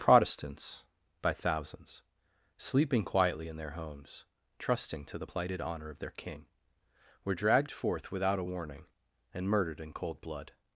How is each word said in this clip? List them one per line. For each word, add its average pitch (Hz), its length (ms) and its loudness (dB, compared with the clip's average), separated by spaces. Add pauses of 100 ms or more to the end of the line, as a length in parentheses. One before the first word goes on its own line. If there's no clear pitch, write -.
Protestants - 840 4 (360)
by 82 100 2
thousands, - 680 -4 (560)
sleeping 131 460 2
quietly 90 440 2
in 78 100 -8
their 78 200 -6
homes, 76 480 -10 (320)
trusting - 480 -2
to - 140 -8
the 80 80 -6
plighted 90 360 -4
honor 78 300 -4
of 73 80 -12
their - 140 -6
king, 73 340 -12 (800)
were 98 100 0
dragged 113 380 4
forth - 400 -2
without 95 260 2
a 90 60 -2
warning, 85 420 -6 (480)
and 92 160 -2
murdered 82 320 2
in 80 140 -10
cold 82 260 -4
blood. 73 320 -8 (220)